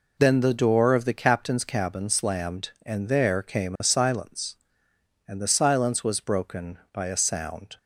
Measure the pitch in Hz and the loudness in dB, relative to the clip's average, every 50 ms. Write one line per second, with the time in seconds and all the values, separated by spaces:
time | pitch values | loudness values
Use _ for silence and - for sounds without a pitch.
0 | _ _ _ _ 139 135 131 131 123 131 123 117 127 113 110 113 113 123 131 120 | _ _ _ _ 4 4 6 4 2 2 2 2 2 4 4 4 4 4 4 2
1 | 120 123 113 - - 127 120 - _ - 127 123 - - - 110 95 87 92 95 | 0 -2 -6 2 4 2 2 2 _ -4 -4 -4 -4 -4 -4 -4 -4 -4 -4 -6
2 | 98 101 - - - 104 95 90 87 87 90 92 92 - _ _ _ - 110 101 | -4 -2 -2 -2 -2 -2 -2 -2 -4 -6 -6 -8 -10 -12 _ _ _ -6 -6 -6
3 | 101 101 135 143 131 104 92 95 95 - - 110 95 92 92 - - - - 131 | -2 0 0 2 2 2 0 -2 -4 -4 -4 -2 -2 -2 -6 -2 -2 0 2 2
4 | 123 127 127 104 - - _ - - - - _ _ _ _ _ _ _ _ _ | 2 2 0 -2 -6 -10 _ -12 -12 -12 -12 _ _ _ _ _ _ _ _ _
5 | _ _ _ _ _ - 101 98 101 98 - - 156 143 143 131 123 120 120 - | _ _ _ _ _ -12 -8 -6 -2 0 2 4 4 4 4 4 2 0 0 -2
6 | - 110 104 - _ - 104 95 90 - - 92 87 87 87 - _ _ _ 101 | -2 -2 -4 -2 _ 0 0 0 -2 -4 -8 -10 -8 -10 -12 -14 _ _ _ -6
7 | 92 92 95 - - - 98 85 80 78 82 - 95 - - _ _ | -6 -4 -2 -2 -2 -2 -2 -4 -6 -8 -10 -12 -14 -18 -20 _ _